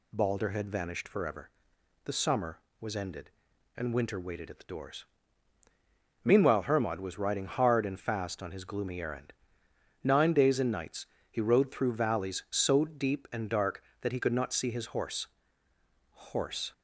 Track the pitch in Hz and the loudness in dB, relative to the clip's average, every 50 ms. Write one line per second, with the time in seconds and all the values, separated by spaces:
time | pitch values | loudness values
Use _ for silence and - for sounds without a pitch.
0 | _ _ - 104 104 98 101 98 110 98 98 104 104 101 98 98 87 87 87 - | _ _ 0 0 2 2 2 0 -2 -2 -2 -4 -4 -2 -4 -4 -4 -4 -6 -8
1 | - - - 104 87 78 - 76 71 - _ _ _ _ _ _ _ _ _ _ | -10 -8 -6 -6 -6 -4 -6 -10 -14 -18 _ _ _ _ _ _ _ _ _ _
2 | _ - 135 - - 165 139 113 85 80 82 - _ _ _ _ 113 110 101 104 | _ -8 -4 -2 0 0 0 0 -2 -6 -8 -12 _ _ _ _ -10 -6 -4 -4
3 | 98 95 76 73 73 - _ _ _ _ _ _ _ _ _ - 123 120 117 123 | -6 -6 -8 -10 -12 -14 _ _ _ _ _ _ _ _ _ -6 -4 -2 0 0
4 | 117 - 110 95 87 90 87 82 82 76 85 _ - - 92 80 71 65 - - | 0 -2 -4 -6 -6 -6 -8 -8 -10 -12 -14 _ -12 -10 -10 -10 -10 -12 -14 -16
5 | - _ _ _ _ _ _ _ _ _ _ _ _ _ _ _ _ _ _ _ | -18 _ _ _ _ _ _ _ _ _ _ _ _ _ _ _ _ _ _ _
6 | _ _ _ _ _ 117 185 214 185 135 113 101 92 - 151 151 117 87 82 90 | _ _ _ _ _ 6 6 8 8 8 6 4 2 2 2 2 2 0 -2 -4
7 | 95 92 87 104 98 101 104 98 95 95 - - 127 123 117 113 104 98 95 92 | -6 -8 -4 -2 -2 0 0 -2 -4 -6 0 4 4 6 6 4 2 -2 -6 -4
8 | - - 110 98 90 87 - - 95 85 92 95 92 - 104 101 101 92 90 90 | -4 -2 -2 -2 -2 -6 -6 -8 -8 -10 -8 -10 -10 -6 -6 -4 -4 -4 -4 -6
9 | 85 78 73 69 71 - - _ _ _ _ _ _ _ _ _ _ _ _ _ | -6 -6 -8 -10 -12 -18 -20 _ _ _ _ _ _ _ _ _ _ _ _ _
10 | - 131 135 143 156 165 165 147 135 135 131 127 131 123 107 87 80 - - - | 0 2 4 4 4 4 6 6 6 6 4 4 0 0 0 -2 -6 -8 -12 -14
11 | - _ _ _ _ _ _ 117 107 110 120 127 139 135 - - 135 127 117 110 | -14 _ _ _ _ _ _ -2 4 6 6 6 4 2 0 0 0 0 2 0
12 | 113 110 113 107 95 95 92 - - _ - - - - 135 143 156 160 160 139 | 0 2 2 0 0 -2 -6 -8 -8 _ -2 0 2 4 4 4 4 0 -4 -4
13 | 139 135 139 139 _ - - 113 113 101 110 107 101 98 - - _ _ _ _ | -2 -2 -2 -2 _ -8 -6 -6 -4 0 2 2 2 2 0 -4 _ _ _ _
14 | - 120 127 127 - - 117 123 127 - - - - 123 110 120 107 - - 120 | -4 -4 -2 0 0 0 2 0 0 -2 -2 -2 -2 -2 -4 -4 -8 -4 -4 -4
15 | 87 - - - - _ _ _ _ _ _ _ _ _ _ _ _ _ _ _ | -4 -4 -6 -8 -10 _ _ _ _ _ _ _ _ _ _ _ _ _ _ _
16 | _ _ _ - - - - 120 85 73 - - - - - _ | _ _ _ -20 -20 -6 -4 -4 -4 -4 -6 -8 -10 -10 -12 _